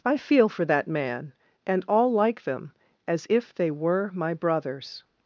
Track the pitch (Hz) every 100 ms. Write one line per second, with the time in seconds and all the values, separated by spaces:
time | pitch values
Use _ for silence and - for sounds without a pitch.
0 | 247 277 - 285 220 - 160 147 - 156
1 | 131 123 147 _ _ _ - 185 180 208
2 | 247 220 220 233 - 131 151 _ _ _
3 | - 170 - 226 233 - 170 147 165 185
4 | 202 185 160 165 170 160 135 135 - -
5 | _ _